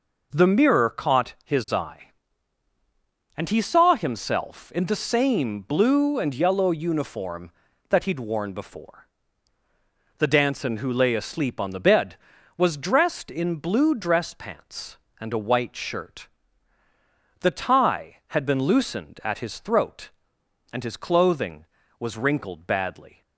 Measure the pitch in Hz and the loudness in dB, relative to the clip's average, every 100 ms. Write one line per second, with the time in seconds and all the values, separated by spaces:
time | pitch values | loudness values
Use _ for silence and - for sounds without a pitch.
0 | _ _ _ 143 185 202 294 160 117 - | _ _ _ 4 4 6 6 6 2 0
1 | 156 131 123 - _ 143 110 98 80 80 | 2 2 2 -10 _ -2 0 -2 -4 -14
2 | - _ _ _ _ _ _ _ _ _ | -20 _ _ _ _ _ _ _ _ _
3 | _ _ _ - 165 220 196 339 349 240 | _ _ _ -8 -2 -2 2 4 4 4
4 | 143 110 - 104 - - - 160 180 208 | -2 -4 -2 -2 -4 -16 -8 -4 -2 -4
5 | - 233 269 214 123 104 95 151 233 285 | -2 0 2 0 -2 -4 -2 2 4 4
6 | 285 285 156 127 175 196 185 160 170 156 | 2 0 -2 0 0 2 0 0 -2 -2
7 | 135 113 92 85 87 _ _ _ _ 185 | -4 -6 -8 -8 -12 _ _ _ _ 0
8 | 190 147 110 110 101 95 - - - - | 0 -6 -4 -4 -4 -8 -12 -16 -18 -20
9 | _ _ _ _ _ _ _ _ _ _ | _ _ _ _ _ _ _ _ _ _
10 | _ _ 151 147 143 139 127 110 131 123 | _ _ 2 4 4 0 -4 -4 -4 2
11 | 127 113 - - 135 - 98 95 135 208 | 2 2 -4 -4 -4 -4 -6 0 2 2
12 | 98 - _ _ _ - 175 147 151 262 | 0 -14 _ _ _ -2 -2 -2 0 2
13 | 339 - - 135 175 160 170 214 311 254 | 0 -4 -10 -4 -4 -4 -2 2 2 0
14 | 175 170 - - - - _ - - - | 0 0 0 -12 -14 -14 _ -16 -16 -20
15 | _ _ 110 113 104 123 123 - - 101 | _ _ -6 -6 0 0 0 -10 -8 -8
16 | - - - _ _ _ _ _ _ _ | -10 -18 -20 _ _ _ _ _ _ _
17 | _ _ _ _ 180 - - 269 214 87 | _ _ _ _ -2 -2 2 4 4 0
18 | 80 _ _ 156 139 135 135 262 - 104 | -8 _ _ -2 0 0 2 2 0 -8
19 | 73 - 107 104 113 - - 220 90 - | -10 -8 -6 -6 -8 -10 0 0 0 -8
20 | - _ _ _ _ _ _ 123 120 - | -20 _ _ _ _ _ _ -8 -8 -10
21 | - 175 180 156 95 76 - _ _ _ | 0 4 4 2 -4 -8 -20 _ _ _
22 | 120 104 135 147 98 85 87 98 92 82 | -8 -2 0 0 -4 -12 -4 -2 -2 -8
23 | 82 _ _ | -20 _ _